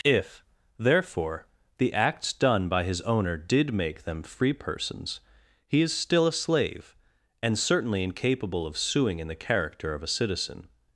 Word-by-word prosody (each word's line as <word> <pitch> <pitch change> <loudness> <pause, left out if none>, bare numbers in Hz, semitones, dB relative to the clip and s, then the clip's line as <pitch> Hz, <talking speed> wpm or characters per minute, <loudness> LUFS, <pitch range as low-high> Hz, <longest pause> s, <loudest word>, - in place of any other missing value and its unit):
If, - - +3 0.3
therefore, 80 0 +1 0.3
the - - +1
acts - - +1
done 105 -9 +3
by 90 0 +2
his 90 -1 -2
owner 100 -6 0
did 125 - +2
make 80 -5 -3
them 80 -1 -7
free 130 - 0
persons, - - -6 0.5
he 145 - +4
is 160 0 +2
still 165 0 +4
a 165 - +1
slave, 165 -1 0 0.5
and 115 -1 +1
certainly 115 - +2
incapable 95 -3 -2
of 75 - -10
suing 130 -12 +1
in 80 - -7
the 80 - -8
character 80 -1 -2
of 75 - -8
a - - -9
citizen. - - -2
100 Hz, 160 wpm, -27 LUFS, 85-135 Hz, 0.5 s, he